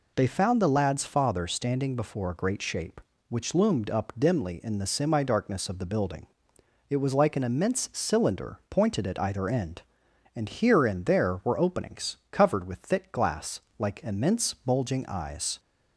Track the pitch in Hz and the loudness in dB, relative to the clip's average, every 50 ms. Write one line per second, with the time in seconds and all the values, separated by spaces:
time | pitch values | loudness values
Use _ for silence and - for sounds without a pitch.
0 | _ _ _ - 127 123 - - 190 233 247 233 196 156 135 143 143 139 139 143 | _ _ _ 2 2 2 2 2 2 4 4 4 4 4 4 4 4 2 0 0
1 | - - - 143 135 127 104 90 - 85 - - - 123 127 131 139 135 127 120 | -4 -2 0 2 2 2 2 0 -2 -4 -4 -4 -2 -2 0 0 -2 -2 -2 -4
2 | 107 - - 110 95 90 87 - - 95 101 - - - - 92 82 - _ - | -6 -6 -4 -4 -4 -4 -4 -2 -2 -2 -2 -2 -4 -4 -4 -4 -6 -6 _ -18
3 | - _ _ _ _ _ 120 120 - - - 175 202 226 185 123 107 104 107 110 | -20 _ _ _ _ _ -4 -4 -4 0 2 2 4 4 2 0 0 0 -2 -2
4 | 104 - - 113 131 165 180 156 95 90 90 - - 113 107 101 95 - - - | -2 -4 -2 2 2 4 4 2 0 -2 -6 -6 -6 -4 -4 -2 -2 -4 -2 -2
5 | 143 151 160 147 139 131 113 104 - - 101 90 - - 95 92 95 87 104 110 | 0 2 2 2 2 2 2 0 2 -2 -6 -6 -4 -6 -6 -6 -4 -2 -2 -2
6 | 101 87 82 80 - _ _ _ _ _ _ _ _ _ _ _ _ _ 143 139 | -2 -2 -4 -12 -14 _ _ _ _ _ _ _ _ _ _ _ _ _ -2 0
7 | 135 135 131 139 147 156 - 143 127 120 120 139 185 233 247 - - - - - | 0 2 4 4 2 4 2 0 0 0 0 0 0 0 0 -2 -6 -6 -8 -8
8 | - - 208 226 226 135 95 - 65 53 - - _ _ - 185 208 226 226 - | -2 0 2 4 4 2 0 -2 -6 -10 -10 -14 _ _ 0 2 2 2 0 -2
9 | 92 95 87 - - 98 98 98 95 101 127 120 98 85 87 - - _ _ _ | -4 -2 -2 -2 -2 -2 0 -2 0 0 0 0 -2 -4 -8 -14 -18 _ _ _
10 | _ _ _ _ _ _ _ 120 110 101 - - 220 247 233 170 135 110 95 90 | _ _ _ _ _ _ _ -8 -8 -8 -4 0 2 4 6 6 4 4 2 0
11 | 90 - 185 185 120 92 90 98 _ 123 117 - 175 185 - - - - - - | 0 2 2 4 2 2 0 0 _ 0 2 2 2 0 0 -4 -6 -6 -12 -10
12 | - - - _ _ _ - - 202 190 - 98 90 92 92 - - - 185 190 | -10 -10 -10 _ _ _ 4 4 4 4 4 -2 -4 -4 -10 -10 -2 -2 -2 -2
13 | - _ - 123 110 87 76 90 - - - - _ _ _ - 107 104 98 - | -2 _ 0 0 0 0 0 -4 -8 -10 -12 -12 _ _ _ -4 -4 -4 -4 -6
14 | - 120 101 98 120 170 226 233 - - - _ _ 127 127 135 131 - 135 131 | -8 -6 -2 0 2 2 2 2 0 -4 -6 _ _ 0 0 0 0 -2 -2 -4
15 | 123 - 101 90 78 71 73 73 - - - - _ _ _ _ _ _ _ | -4 -4 -6 -6 -6 -6 -8 -6 -6 -6 -8 -8 _ _ _ _ _ _ _